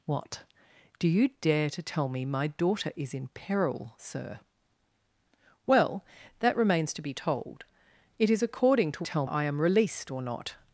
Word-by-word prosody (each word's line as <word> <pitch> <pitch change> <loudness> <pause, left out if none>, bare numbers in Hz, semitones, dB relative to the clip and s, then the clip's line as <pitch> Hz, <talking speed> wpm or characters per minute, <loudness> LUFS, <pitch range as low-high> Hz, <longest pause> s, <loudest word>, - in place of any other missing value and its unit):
"What! - - -5 0.5
do 175 - +1
you 210 +12 +4
dare 150 -2 +3
to 175 +4 -8
tell 150 -3 -2
me 130 0 -4
my 135 +1 -1
daughter 175 +7 -1
is 140 -5 -7
in 130 -1 -7
peril, 195 +8 -3
sir?" - - -10 1.3
"Well, 235 -7 +4 0.3
that 240 +1 +3
remains 180 -9 +3
to - - -9
be 140 -2 -6
told. - - -5 0.5
It 220 -1 +4
is 225 +1 +3
according 250 - +3
to 170 - -7
tell 155 -5 -2
I 150 +2 -1
am 145 0 -2
released 190 +4 +2
or 130 -1 -6
not. 120 -2 -7
165 Hz, 160 wpm, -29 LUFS, 145-215 Hz, 1.3 s, you